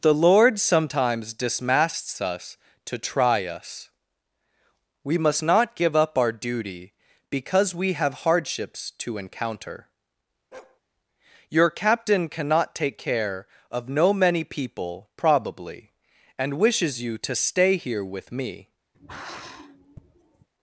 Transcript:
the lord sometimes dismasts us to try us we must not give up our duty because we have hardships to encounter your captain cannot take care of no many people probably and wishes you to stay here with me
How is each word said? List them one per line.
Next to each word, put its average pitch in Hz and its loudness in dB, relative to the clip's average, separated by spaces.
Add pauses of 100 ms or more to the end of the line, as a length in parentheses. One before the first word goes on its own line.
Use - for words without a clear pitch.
the 156 4
lord 202 6
sometimes 127 0
dismasts 127 -2
us 90 -6 (280)
to - -6
try 120 0
us - -12 (1120)
we 165 0
must 156 2
not 196 2
give 165 0
up 156 4
our 123 4
duty 104 -6 (360)
because 190 0
we 185 -2
have 147 -4
hardships 160 -2
to 107 -6
encounter 101 -8 (1600)
your 160 4
captain 208 0
cannot 156 0
take 143 -4
care 104 -4 (220)
of 120 -6
no 151 2
many 180 2
people 98 -8
probably 95 0 (440)
and 143 -4
wishes 175 2
you 117 -4
to - -6
stay 185 2
here 110 -4
with 95 -10
me 107 -8 (1900)